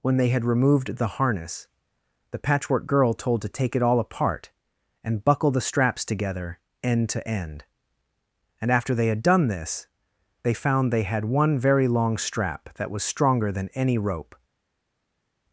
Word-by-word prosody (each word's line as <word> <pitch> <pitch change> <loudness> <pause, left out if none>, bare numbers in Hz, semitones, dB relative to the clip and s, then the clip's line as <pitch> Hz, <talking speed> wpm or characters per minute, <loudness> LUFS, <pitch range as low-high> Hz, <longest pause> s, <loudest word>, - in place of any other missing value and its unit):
When 130 0 +1
they 125 -1 +3
had 125 -1 0
removed 130 +3 +3
the 115 -4 -3
harness, 95 -11 -2 0.6
the - - -7
Patchwork 140 -3 0
Girl 135 -4 +4
told 120 0 -1
to 105 - -5
take 130 +2 -3
it 125 - +2
all 120 0 +4
apart 110 - -3 0.5
and 110 -2 -3
buckle 145 +2 +4
the 130 -1 0
straps 130 -3 +1
together, 95 -5 -5 0.3
end 115 -2 +1
to 110 - -4
end. 85 -9 -6 1.0
And 115 +3 -1
after 125 +1 +2
they 115 -1 +1
had 110 0 -1
done 175 -2 +5
this, 85 -6 -5 0.6
they 120 - +1
found 135 0 0
they 115 -1 +2
had 110 +2 -3
one 145 +4 +2
very 135 0 +4
long 115 -2 +1
strap - - -3
that - - -6
was 105 -1 -4
stronger 130 -8 +2
than 95 0 -6
any 130 -3 +1
rope. 95 -7 -5
120 Hz, 165 wpm, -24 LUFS, 105-130 Hz, 1.0 s, done